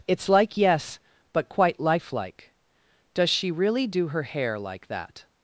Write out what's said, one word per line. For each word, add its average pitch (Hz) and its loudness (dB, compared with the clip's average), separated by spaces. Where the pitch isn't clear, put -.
"It's 185 -2
like 196 4
yes, 185 2
but - -2
quite 180 2
lifelike. 139 -4
Does 180 2
she 185 -2
really 214 0
do 175 -2
her 151 -4
hair 123 -4
like 95 -10
that? - -10